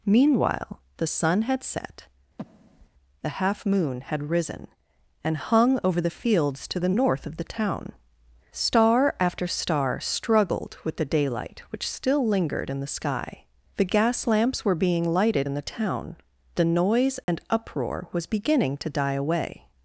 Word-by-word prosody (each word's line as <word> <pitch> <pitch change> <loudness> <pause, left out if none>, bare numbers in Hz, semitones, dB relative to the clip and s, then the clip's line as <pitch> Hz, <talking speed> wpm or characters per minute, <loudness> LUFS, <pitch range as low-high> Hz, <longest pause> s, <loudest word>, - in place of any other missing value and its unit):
Meanwhile 250 +5 +3 0.2
the 165 - -1
sun 170 +6 +2
had 260 +2 -1
set; - - -7 1.1
the - - -5
half 200 +3 -1
moon 160 -11 +1
had 150 +2 -5
risen 170 -1 -2 0.6
and 160 +1 -1
hung 235 +7 +4
over 180 -2 +2
the 170 0 0
fields 160 - 0
to 180 - -3
the 180 - +1
north 185 - +2
of 155 +2 -8
the 170 - -5
town. 215 -3 -4 0.6
Star 235 +4 +4
after 180 0 0
star 145 -7 0
struggled 215 -5 +1
with 160 - -3
the 155 - -1
daylight 140 -4 -2
which - - -4
still 270 0 +1
lingered 190 -11 0
in 135 0 -3
the 140 - -5
sky; - - -4 0.3
the 200 - +3
gas 215 +5 +2
lamps 230 +3 +2
were 195 -4 +3
being 175 0 +1
lighted 170 -3 +2
in 140 - -3
the 145 - -4
town; 180 -1 -4 0.4
the 170 - +4
noise 210 +11 +3
and 175 -2 -3
uproar 225 -5 -3
was 170 -2 -2
beginning 220 - +1
to 145 +3 -5
die 140 -1 -1
away. 150 +4 -2
180 Hz, 155 wpm, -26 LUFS, 155-225 Hz, 1.1 s, hung